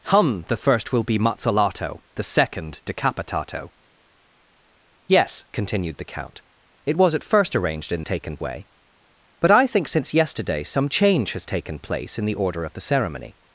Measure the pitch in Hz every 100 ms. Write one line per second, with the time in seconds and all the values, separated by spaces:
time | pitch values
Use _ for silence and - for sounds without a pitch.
0 | - 202 165 98 80 113 - 117 - 123
1 | 110 110 113 - 120 104 101 - 82 73
2 | _ - - - 131 - 80 - - -
3 | 135 - - 82 73 - - _ _ _
4 | _ _ _ _ _ _ _ _ _ _
5 | - 185 110 - - - 101 101 87 76
6 | 87 - - - _ _ _ _ - 156
7 | 185 151 - 214 196 113 87 78 - 85
8 | 78 87 - 73 71 64 - _ _ _
9 | _ _ _ _ 180 214 262 208 156 160
10 | - 156 156 - 95 76 76 139 139 -
11 | 202 180 98 - - 90 - 73 - 78
12 | 65 - 104 101 95 85 80 - - 139
13 | 95 69 57 - _